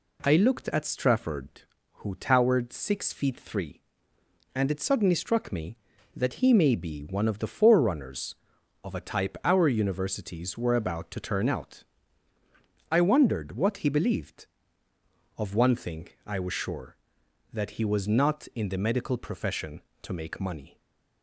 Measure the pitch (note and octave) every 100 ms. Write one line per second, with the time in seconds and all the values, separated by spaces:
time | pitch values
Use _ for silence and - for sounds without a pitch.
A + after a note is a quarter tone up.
0 | _ _ C#3+ D#3+ A3 B3+ - D#3 - -
1 | C3 A2+ - D2 C2+ - _ _ _ _
2 | G#2+ F#2 - B2+ B2+ B2+ A#2+ - - G3+
3 | - - C#3 B2+ - G#2 D#2+ - _ _
4 | _ _ _ _ _ C3 C3+ D3+ - C4+
5 | G3+ F3 - A3+ - F2+ D#2+ A#2 _ _
6 | _ - B2+ - B3+ A3+ D3+ G#2+ E2 D2
7 | D#2 F#2+ A2 G#2 - - A3 G3+ A2+ D#2+
8 | C2 C2+ - - _ _ _ _ F#2+ F2+
9 | - G2+ F#2+ - D3+ F#3+ D#3+ A2 G2+ F2+
10 | F#2+ - - E2 F2 - A#2+ A#2+ G2+ E2+
11 | - A2 - G2 A#2 G#2+ - - _ _
12 | _ _ _ _ _ _ _ _ _ E3+
13 | F3 C4+ A#3 F#2 D2+ G2 F#3 - C#3+ D3
14 | G#3 C#3+ D2+ - - _ _ _ _ _
15 | _ _ _ - G#2 G2+ B2+ A#2+ F2+ D#2+
16 | F#2+ _ - G2+ F#2 - - D2+ C2+ _
17 | _ _ _ _ _ A2 G2+ - G#2+ G#2
18 | G2 A2+ D3 D3 - - G2+ F#2 G#2+ A#2+
19 | - B2 - F#2+ G2+ - D#2 D#2 _ _
20 | - E2+ D#2+ - F#2+ D#2+ C#2 _ _ _
21 | _ _